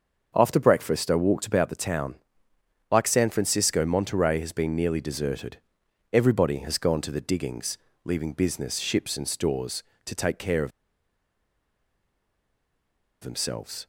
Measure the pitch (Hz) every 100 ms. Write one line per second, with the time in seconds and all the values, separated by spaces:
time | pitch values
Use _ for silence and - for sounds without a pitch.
0 | _ _ _ - 117 156 123 85 - 78
1 | - 85 90 90 - 98 82 82 - 82
2 | 69 64 _ _ _ _ _ _ _ 110
3 | - 123 113 110 98 104 - 85 80 90
4 | 98 98 82 80 80 - 80 80 85 80
5 | 73 71 73 65 - - _ _ _ _
6 | _ 117 123 101 78 71 71 - 87 78
7 | 76 73 - 90 71 60 - - _ _
8 | - 87 78 73 90 - 65 - - -
9 | - 73 69 - 82 65 62 - _ _
10 | - - 90 85 95 82 69 _ _ _
11 | _ _ _ _ _ _ _ _ _ _
12 | _ _ _ _ _ _ _ _ _ _
13 | _ _ 62 60 - 57 53 -